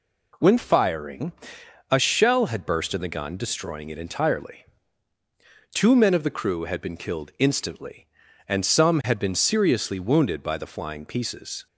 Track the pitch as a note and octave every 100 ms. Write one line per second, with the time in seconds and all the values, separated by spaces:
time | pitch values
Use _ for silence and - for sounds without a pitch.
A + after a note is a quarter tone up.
0 | _ _ _ _ E3 A#3+ - D#3 G#2 D#2+
1 | D2 C2+ E3 - - - - - _ C3+
2 | - - A3+ B3+ F#3+ A2 - E2 - F#2
3 | F2 D#2+ D2 F#2 A#2 - - D#2 D2+ D#2
4 | E2+ - D#3 E2+ - - _ _ _ _
5 | _ _ _ _ _ _ _ - G#3 B3+
6 | G#3 F3 D3 - G#2 F2 E2 F2+ F2+ E2+
7 | - E2 D2 _ C3+ C#3 - D#2 - -
8 | _ _ _ _ - G2 F#2+ - D#3+ E3
9 | A#2+ A2 G2 F#2 - G#3+ F#3+ A#2 - F#2+
10 | F#2 D#3 B2 D2+ D#2 D#2 E2 - D#2 D#2
11 | D2+ A#2+ A#2 - - - -